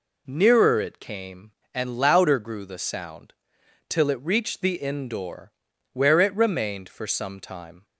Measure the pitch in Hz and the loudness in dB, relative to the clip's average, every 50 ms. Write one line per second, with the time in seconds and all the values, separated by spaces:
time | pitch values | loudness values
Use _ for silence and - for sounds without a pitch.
0 | _ _ _ _ _ 131 131 156 185 226 247 233 202 151 123 110 101 90 - _ | _ _ _ _ _ -10 -2 2 4 6 6 6 6 6 4 2 0 -4 -8 _
1 | - - 107 98 95 95 92 92 101 110 _ _ _ _ _ 131 127 127 123 120 | -12 -10 -10 -10 -10 -12 -12 -14 -18 -20 _ _ _ _ _ -6 -4 -4 -2 2
2 | 135 143 160 180 185 156 143 120 104 113 113 104 101 92 92 90 - - - 98 | 2 6 6 6 6 6 4 2 0 -6 -8 -8 -8 -10 -10 -10 -8 -8 -8 -8
3 | 87 82 80 82 90 _ _ _ _ _ _ _ _ _ _ _ _ _ - 165 | -8 -10 -12 -16 -18 _ _ _ _ _ _ _ _ _ _ _ _ _ 0 0
4 | 151 139 139 123 135 156 196 233 220 - - - - 190 185 - 143 139 143 143 | 2 0 0 -4 -2 -2 -2 -2 -2 -4 -8 -2 -2 -2 -2 -2 -4 -4 -4 -4
5 | 135 120 113 101 92 87 85 - 92 107 _ _ _ _ _ _ _ _ _ 127 | -6 -6 -6 -6 -6 -6 -8 -12 -16 -20 _ _ _ _ _ _ _ _ _ 2
6 | 135 143 156 170 190 202 185 202 226 220 180 135 110 104 101 98 92 - - - | 4 4 6 4 4 2 2 0 0 0 0 -2 -2 -4 -6 -8 -12 -16 -12 -10
7 | 110 - - - 107 98 98 98 - - 98 87 87 82 85 90 101 _ _ | -8 -6 -6 -6 -6 -8 -8 -12 -12 -12 -12 -12 -12 -14 -18 -20 _ _ _